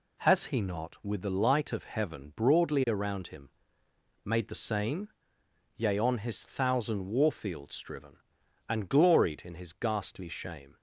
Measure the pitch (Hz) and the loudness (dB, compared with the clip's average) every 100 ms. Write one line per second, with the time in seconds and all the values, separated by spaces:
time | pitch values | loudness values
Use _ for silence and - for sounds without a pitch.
0 | _ _ 151 185 - 127 98 85 82 - | _ _ 4 4 2 0 0 -2 -6 -8
1 | 98 104 98 95 113 147 - 110 - 107 | -4 -2 0 2 4 2 0 -6 -4 -4
2 | 98 73 69 - 117 165 160 143 123 104 | -4 -4 -12 0 4 4 4 2 0 0
3 | 101 98 90 71 69 _ _ _ _ _ | -2 -2 -6 -12 -16 _ _ _ _ _
4 | _ _ - 113 110 - - 107 107 165 | _ _ 0 0 0 -4 0 0 0 -2
5 | 208 _ _ _ _ _ _ - 110 101 | -8 _ _ _ _ _ _ -2 0 2
6 | 120 120 117 - - - 131 127 113 104 | 2 0 -2 -4 -6 -2 0 0 0 -2
7 | 92 117 151 - 104 78 71 - - 71 | 0 2 2 2 -6 -6 -8 -12 -10 -12
8 | 69 - _ _ _ _ - 113 95 139 | -12 -20 _ _ _ _ -4 -4 2 4
9 | 175 160 95 76 87 85 90 - 113 107 | 6 6 4 -2 -10 -10 -10 -4 -2 -2
10 | - - 87 - 92 80 69 - | -4 -8 -10 -8 -8 -10 -14 -20